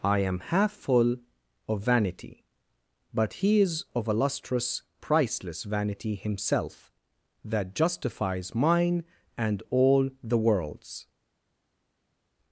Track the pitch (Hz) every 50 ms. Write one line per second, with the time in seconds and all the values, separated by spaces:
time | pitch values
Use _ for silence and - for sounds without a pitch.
0 | - 98 101 101 98 95 92 90 - - 160 185 208 202 - - - - 131 120
1 | 120 120 123 123 _ _ _ _ _ _ _ _ _ - 110 101 104 123 123 120
2 | 107 92 87 - - - - _ _ _ _ _ _ _ _ _ _ _ _ _
3 | _ _ - 113 110 107 - - 190 202 214 208 196 180 165 160 - _ _ 123
4 | 107 110 107 110 131 143 - - - - 127 123 120 - - - _ _ _ _
5 | - - 151 165 139 110 - - - 90 78 - - 104 107 104 104 104 98 -
6 | - 110 104 101 - 107 104 98 - - 147 117 82 76 - - - _ _ _
7 | _ _ _ _ _ _ _ _ - 110 110 107 98 92 92 - 156 180 180 -
8 | - 127 - - 107 95 92 92 90 - - 110 139 160 170 170 175 175 175 175
9 | 170 _ _ _ _ _ _ - 117 107 104 101 - _ 131 127 131 135 135 135
10 | 135 135 131 _ - 110 120 113 110 113 107 92 80 76 - - - - - -
11 | - _ _ _ _ _ _ _ _ _ _ _ _ _ _ _ _ _ _ _
12 | _ _ _ _ _ _ _ _ _ _